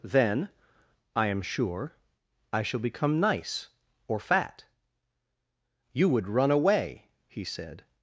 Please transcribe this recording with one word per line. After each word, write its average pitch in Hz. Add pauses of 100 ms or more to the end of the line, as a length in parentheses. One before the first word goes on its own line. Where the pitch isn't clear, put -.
Then, 120 (640)
I 110
am 98
sure, 101 (600)
I 110
shall 113
become 147
nice 170 (380)
or 107
fat." - (1300)
"You 170
would 113
run 127
away," 147 (180)
he -
said. 82 (200)